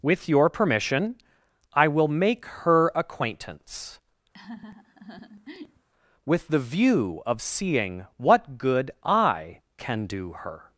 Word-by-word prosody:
With 170 +6 0
your 150 0 +5
permission 155 - 0 0.6
I 145 +1 +6
will 155 0 +2
make 195 +11 0 0.2
her 165 0 +5
acquaintance, - - -7 2.3
with 170 0 -1
the 155 0 +2
view 135 - 0
of 120 0 -3
seeing 110 - -2
what 140 - +3
good 130 +3 -1
I 165 - +1 0.2
can 110 -3 -6
do 95 -2 -9
her." - - -15
150 Hz, 105 wpm, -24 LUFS, 115-170 Hz, 2.3 s, I